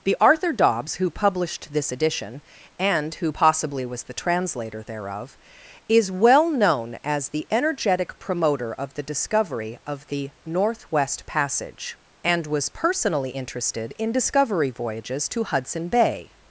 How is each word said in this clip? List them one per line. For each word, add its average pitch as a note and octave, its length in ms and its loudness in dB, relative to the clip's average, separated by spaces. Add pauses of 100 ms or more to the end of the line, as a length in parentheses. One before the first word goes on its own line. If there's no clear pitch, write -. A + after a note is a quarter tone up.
The G3 160 2
"Arthur D#4 320 4
Dobbs" C3+ 480 2
who F3+ 120 0
published F3+ 600 -2
this D3 180 -2
edition, C3 500 -2 (380)
and D#3+ 340 0
who D#3+ 180 -2
possibly D3 560 2
was B2 180 -8
the - 100 -12
translator B2+ 680 -2
thereof, G#2+ 560 -8 (520)
is A3 200 6
well B3 400 6
known D3 540 2
as C#3+ 260 -2
the D#3 220 -4
energetic A3 680 0
promoter D3 560 0
of C#3 200 -8
the C#3+ 100 -6
discovery C#3 840 -2
of C#3+ 220 -8
the" C#3 220 -4 (160)
northwest E3 800 0
passage," - 720 -4 (260)
and E3+ 240 0
was D3 220 0
personally E3+ 600 -2
interested A#2+ 680 -6
in A3 160 -2
discovery A3 560 2
voyages A#2+ 600 -4
to A3+ 160 -2
Hudson E3 440 -2
bay. C3+ 440 2 (180)